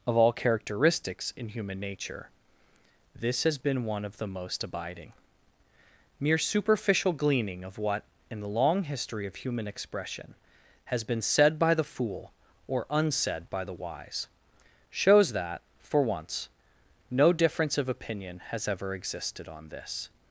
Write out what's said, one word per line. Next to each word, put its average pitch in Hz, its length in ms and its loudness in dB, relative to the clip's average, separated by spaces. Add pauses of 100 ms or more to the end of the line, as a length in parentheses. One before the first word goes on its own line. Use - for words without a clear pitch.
Of 117 100 2
all 117 160 8
characteristics 113 1040 0
in 117 120 -8
human 101 300 -6
nature, - 500 -8 (880)
this 117 240 -2
has 151 160 0
been 135 240 0
one 107 200 -2
of 104 140 -8
the 113 80 -4
most 92 380 -6
abiding. 85 480 -8 (1080)
Mere 156 200 2
superficial 202 760 2
gleaning 123 500 0
of 95 140 -10
what, 104 240 0 (300)
in 110 80 -6
the 101 80 -6
long 135 340 2
history 110 460 -4
of 95 80 -10
human 120 320 -4
expression, - 680 -8 (520)
has 120 180 -2
been 113 180 -2
said 151 380 4
by 165 160 4
the 156 80 0
fool 104 480 -4 (360)
or 127 220 -2
unsaid 143 600 0
by 95 120 -4
the 92 100 -6
wise, 82 520 -8 (640)
shows 196 440 6
that, 87 280 -4 (180)
for - 220 2
once, 95 480 -4 (640)
no 139 200 6
difference 160 460 2
of 135 100 0
opinion 98 600 -6
has - 180 -4
ever 98 280 -2
existed 90 520 -8
on 78 220 -14
this. - 400 -10 (220)